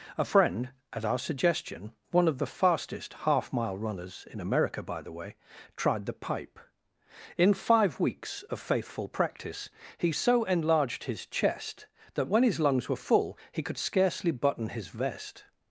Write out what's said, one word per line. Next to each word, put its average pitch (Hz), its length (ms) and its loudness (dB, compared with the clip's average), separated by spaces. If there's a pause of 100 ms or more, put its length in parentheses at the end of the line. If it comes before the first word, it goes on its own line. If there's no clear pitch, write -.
(180)
A 147 80 2
friend, 127 440 2 (240)
at 110 120 -4
our 117 140 0
suggestion 143 720 -2 (160)
one 175 180 4
of 139 120 0
the - 80 0
fastest - 640 0
half - 400 0
mile 113 240 0
runners 98 540 -6
in 110 80 -8
America, 110 420 0
by 87 180 -6
the 80 120 -10
way 85 240 -10 (420)
tried 107 300 0
the 117 60 -4
pipe. - 440 -6 (800)
In 190 160 6
five 214 460 2
weeks - 500 -2
of - 100 -6
faithful 113 480 -2
practice - 600 -4 (300)
he 175 120 2
so 240 340 2
enlarged 160 580 2
his - 240 -6
chest - 580 -2 (300)
that 139 120 0
when 202 140 4
his 202 180 4
lungs 135 300 4
were 135 60 2
full 107 420 2 (140)
he - 100 -2
could 143 160 -6
scarcely 185 540 2
button 127 380 0
his 104 180 -6
vest. - 560 -6 (260)